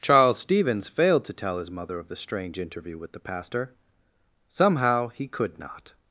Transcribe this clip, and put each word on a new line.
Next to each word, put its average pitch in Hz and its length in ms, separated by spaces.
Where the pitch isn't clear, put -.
Charles 131 380
Stevens 127 480
failed 170 380
to - 80
tell 92 260
his 85 100
mother 87 300
of 85 80
the 90 80
strange 92 420
interview 85 400
with 82 140
the - 80
pastor, 120 560
somehow 123 640
he 139 180
could - 320
not. - 340